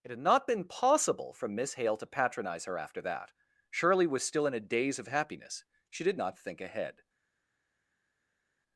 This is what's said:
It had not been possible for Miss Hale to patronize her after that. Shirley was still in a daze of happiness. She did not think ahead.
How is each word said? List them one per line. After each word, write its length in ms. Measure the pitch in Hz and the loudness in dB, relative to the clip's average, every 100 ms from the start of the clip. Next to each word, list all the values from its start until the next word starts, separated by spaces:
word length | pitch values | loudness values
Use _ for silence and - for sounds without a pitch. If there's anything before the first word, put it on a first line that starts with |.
It 60 | - | -10
had 100 | 117 | 0
not 280 | 156 262 - | 4 4 4
been 200 | 220 180 | -2 -2
possible 640 | - 254 302 - - - | 2 4 6 4 0 -4
for 160 | - 117 | -6 -4
Miss 280 | 104 139 | -2 -4
Hale 220 | - 113 107 | 0 0 0
to 100 | 113 | -4
patronize 580 | 139 123 - 95 85 | 0 0 0 -4 -6
her 120 | - 87 | -4 -6
after 240 | 78 92 | -6 -6
that. 320 | 87 85 - _ _ _ _ | -4 -6 -8 _ _ _ _
Shirley 380 | - 170 190 175 | 0 4 4 4
was 180 | 131 | 2
still 220 | - 156 147 | 0 0 0
in 60 | |
a 60 | 120 | -2
daze 380 | 104 117 135 131 | 0 0 0 -2
of 100 | 110 | -4
happiness. 560 | 143 156 80 - - _ _ _ | -4 -2 -8 -12 -16 _ _ _
She 120 | - | -2
did 140 | 165 180 | -2 0
not 220 | 95 - | -4 -4
think 240 | - 87 | -12 -10
ahead. 420 | 92 107 78 - _ _ _ _ _ _ _ _ _ _ _ _ _ _ _ _ _ | -8 -6 -6 -8 _ _ _ _ _ _ _ _ _ _ _ _ _ _ _ _ _